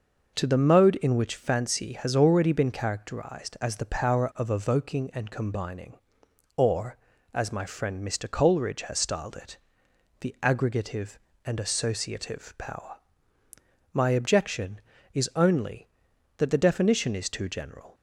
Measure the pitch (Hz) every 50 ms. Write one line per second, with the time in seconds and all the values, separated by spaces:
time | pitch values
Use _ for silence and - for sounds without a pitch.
0 | _ _ _ _ _ _ _ - - 131 135 131 139 147 165 185 190 196 185 -
1 | - 135 123 117 113 - - - - - 131 120 123 - - - - - 127 -
2 | - 127 127 135 143 160 170 175 165 165 151 151 139 127 - - - 110 104 104
3 | - - 127 113 107 - 127 - - - - - 120 120 110 - 117 - - -
4 | 127 123 123 123 123 123 - - 123 113 107 101 104 - 120 143 143 - - 139
5 | 131 131 - 127 107 104 - - 110 104 98 104 90 87 90 90 90 - - _
6 | _ _ _ _ _ _ _ _ _ _ _ - 131 113 85 87 107 123 - _
7 | _ _ _ _ _ _ - 120 113 107 110 98 95 - - - - 101 95 95
8 | 101 98 - - - - - - 139 165 185 160 123 107 - - - - - -
9 | - - 101 80 73 110 - - - - - _ _ _ _ _ _ _ _ _
10 | _ _ _ _ - - - _ - 127 135 117 135 123 117 117 107 - - 107
11 | 101 101 - - _ _ _ _ _ - 113 110 104 - - - - 113 110 -
12 | - 113 107 - - - - - - - - - - - - - - - - _
13 | _ _ _ _ _ _ _ _ _ _ - - _ _ _ _ _ _ _ 139
14 | 127 127 127 123 120 - 208 202 - - - - 98 92 104 - _ _ _ -
15 | _ _ _ 143 123 - _ 160 170 185 180 143 104 92 - 113 - _ _ _
16 | _ _ _ _ _ _ _ _ 156 147 - 143 170 180 170 - 185 202 226 -
17 | - 131 104 92 90 - - - 98 95 - 90 76 69 - - - - _ _